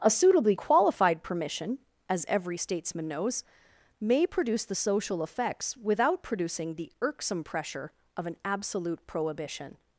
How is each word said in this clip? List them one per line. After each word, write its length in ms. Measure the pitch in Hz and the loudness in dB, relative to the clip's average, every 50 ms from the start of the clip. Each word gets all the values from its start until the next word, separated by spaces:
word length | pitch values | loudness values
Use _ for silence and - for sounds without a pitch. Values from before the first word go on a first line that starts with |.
| - | 6
A 60 | 220 | 4
suitably 460 | - - 359 370 381 339 220 214 196 | 4 8 6 8 8 8 6 4 2
qualified 720 | - - - 294 339 403 370 - - 196 175 170 160 | 2 2 4 6 6 6 4 4 4 4 4 4 0
permission, 560 | - - 180 175 160 143 - - 156 185 254 269 _ _ _ _ _ - | -4 -6 -4 -4 -4 -4 -6 -8 -6 -6 -6 -8 _ _ _ _ _ -4
as 160 | 185 175 165 - | -2 -2 0 -2
every 300 | - 202 175 180 175 | -2 -2 -2 -4 -6
statesman 500 | 170 - - 185 170 - - - 170 160 | -6 -4 -4 -4 -4 -4 -6 -6 -6 -6
knows, 380 | 156 147 147 185 247 247 - - _ _ _ _ _ _ _ _ _ _ _ | -4 -4 -2 -2 -2 -4 -4 -10 _ _ _ _ _ _ _ _ _ _ _
may 260 | 214 214 247 285 339 | 0 2 4 4 2
produce 380 | - - 381 320 226 214 226 - | 2 0 -2 0 0 0 -2 -2
the 100 | _ 202 | _ -6
social 480 | - - 214 202 214 - - 196 170 | -2 0 0 0 0 0 -2 -4 -4
effects 540 | 156 - - - 247 208 - _ - - - 269 | -4 -4 -4 -4 -4 -4 -4 _ -8 -8 -8 -6
without 400 | 220 214 214 196 233 294 370 349 | -2 -2 2 2 2 2 2 -2
producing 540 | - - 226 180 170 170 - - 160 165 160 | -4 -6 -4 -2 -2 -4 -4 -6 -6 -6 -6
the 160 | 156 165 - _ _ | -8 -10 -10 _ _
irksome 440 | - 294 294 - - - 202 170 156 | -4 -4 -4 -6 -6 -4 -4 -4 -6
pressure 480 | - - 160 151 - - 139 135 147 _ _ _ _ _ | -4 -6 -6 -6 -6 -8 -10 -10 -10 _ _ _ _ _
of 100 | - 170 | -8 -6
an 80 | 170 - _ - | -6 -8 _ -4
absolute 640 | 196 202 196 202 - - 196 170 170 165 - _ | -4 -4 -4 -4 -6 -6 -4 -2 -4 -6 -6 _
prohibition. 680 | - - 170 156 156 151 160 151 139 - - 143 - - _ _ _ _ | -8 -4 -2 -2 -2 -4 -6 -8 -10 -10 -12 -12 -14 -16 _ _ _ _